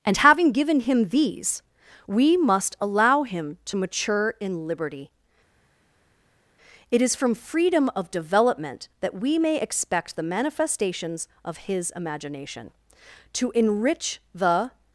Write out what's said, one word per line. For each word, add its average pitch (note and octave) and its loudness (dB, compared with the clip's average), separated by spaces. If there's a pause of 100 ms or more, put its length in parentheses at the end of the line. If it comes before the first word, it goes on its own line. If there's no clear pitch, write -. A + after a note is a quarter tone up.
And G#3 2
having D4+ 6
given C#4+ 2
him A3+ 2
these, G#3+ 0 (460)
we C4+ 4
must G3+ 2
allow A3 2
him E3+ -6
to - -6
mature G#3 -2
in F3+ -6
liberty. C#3+ -6 (1800)
It A#3+ 4
is B3+ 2
from B3 0
freedom D#4 0
of F#3 -6
development F3 0 (120)
that - -4
we C4 -2
may D#4 0
expect - -4
the E3 -6
manifestations F#3 -4 (180)
of E3+ -10
his F#3 -6
imagination. D3 -10 (640)
To B3+ -2
enrich A3+ 0 (140)
the F#3 0 (220)